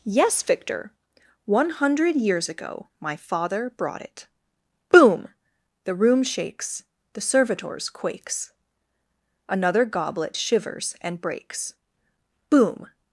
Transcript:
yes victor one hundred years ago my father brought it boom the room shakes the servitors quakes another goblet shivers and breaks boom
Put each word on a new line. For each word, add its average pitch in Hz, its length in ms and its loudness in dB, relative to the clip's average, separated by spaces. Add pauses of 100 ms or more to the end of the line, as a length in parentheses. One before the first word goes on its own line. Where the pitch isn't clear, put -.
yes 269 380 2
victor - 520 -2 (520)
one 247 240 2
hundred 311 460 0
years 190 340 0
ago - 400 -12 (100)
my 151 160 -6
father 185 540 -4
brought - 320 -8
it - 260 -18 (640)
boom 254 400 8 (540)
the 185 120 -4
room 240 280 2
shakes - 600 -8 (300)
the 208 80 -10
servitors - 680 -2
quakes - 640 -8 (1000)
another 190 360 2
goblet 170 520 -4
shivers - 640 -2
and 175 200 -8
breaks - 520 -8 (760)
boom 247 380 4 (260)